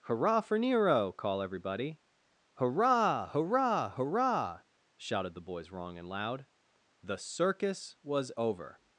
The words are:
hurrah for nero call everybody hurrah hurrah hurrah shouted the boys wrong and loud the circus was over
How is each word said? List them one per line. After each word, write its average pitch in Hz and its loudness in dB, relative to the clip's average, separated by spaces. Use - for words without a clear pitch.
hurrah 175 2
for 214 -2
nero 202 4
call 98 -2
everybody 95 -4
hurrah 165 4
hurrah 185 2
hurrah 143 -2
shouted 92 -2
the 87 -12
boys 87 -8
wrong 87 -8
and 87 -12
loud 113 -6
the 98 -4
circus 190 -2
was 139 -2
over 92 -2